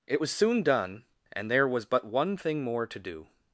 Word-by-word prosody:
It -, -, 0 dB
was 155 Hz, -, -1 dB
soon 225 Hz, 0 st, +3 dB
done, 115 Hz, -5 st, +1 dB, 0.3 s
and 105 Hz, +3 st, -6 dB
there 135 Hz, +2 st, +5 dB
was 120 Hz, -4 st, -2 dB
but 125 Hz, 0 st, +1 dB
one 140 Hz, -, -1 dB
thing 155 Hz, -5 st, -3 dB
more 115 Hz, -1 st, -3 dB
to -, -, -12 dB
do. 80 Hz, -4 st, -12 dB
125 Hz, 220 wpm, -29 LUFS, 110-150 Hz, 0.3 s, there